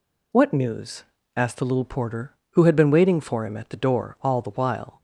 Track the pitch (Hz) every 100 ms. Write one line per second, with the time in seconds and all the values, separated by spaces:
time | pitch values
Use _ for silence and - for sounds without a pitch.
0 | _ _ _ 226 285 143 123 107 110 -
1 | _ _ _ - 120 - 127 131 123 -
2 | 117 117 131 _ _ - 165 151 151 156
3 | 185 170 - 117 107 107 110 - 135 123
4 | 101 - 135 127 110 117 131 110 120 _